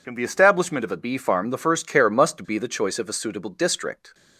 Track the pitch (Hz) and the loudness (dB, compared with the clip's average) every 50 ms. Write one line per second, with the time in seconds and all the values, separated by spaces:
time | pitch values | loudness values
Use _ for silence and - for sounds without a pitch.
0 | _ 127 120 117 120 117 - - 190 202 202 175 175 - 156 131 113 92 95 85 | _ -12 -6 -6 -6 -4 4 6 6 6 6 4 -2 -2 -4 -4 -4 -4 -6 -6
1 | - 120 127 127 - - 98 90 98 120 127 127 - 160 165 160 - - - 151 | -4 -6 -6 -4 0 0 0 0 0 -2 -6 -2 0 -2 -2 -2 -4 2 4 4
2 | 123 107 104 123 151 - - - 98 - 107 104 113 - - - 110 98 - - | 4 6 6 4 4 2 2 -10 -8 -6 -4 -4 -4 -6 -4 -2 -2 -2 -2 -4
3 | 113 98 104 - - 113 101 104 90 107 90 - 170 180 - - - 69 - _ | -6 -6 -8 -6 -6 -6 -8 -8 -10 -10 -4 -2 -2 -2 -2 -4 -6 -8 -8 _
4 | _ - _ _ _ _ _ | _ -20 _ _ _ _ _